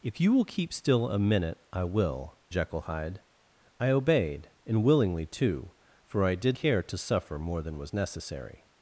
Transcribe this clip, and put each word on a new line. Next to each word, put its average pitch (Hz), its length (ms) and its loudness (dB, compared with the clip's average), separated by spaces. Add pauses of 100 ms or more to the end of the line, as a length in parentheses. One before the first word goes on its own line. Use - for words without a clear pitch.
"If - 180 -6
you 196 140 4
will 262 120 4
keep - 280 -4
still 123 380 2
a 101 80 0
minute, 101 520 2
I 90 120 -2
will," 87 540 -2 (120)
Jekyll 85 320 -2
Hyde. 80 400 -6 (580)
I 127 100 0
obeyed, 131 600 0 (160)
and 110 180 2
willingly 101 420 4
too, 92 460 -2 (320)
for 98 200 0
I 92 120 2
did 127 220 -2
care 120 280 0
to - 160 -8
suffer 85 400 -2
more 82 240 -4
than 78 160 -8
was 71 140 -10
necessary. 80 720 -8 (140)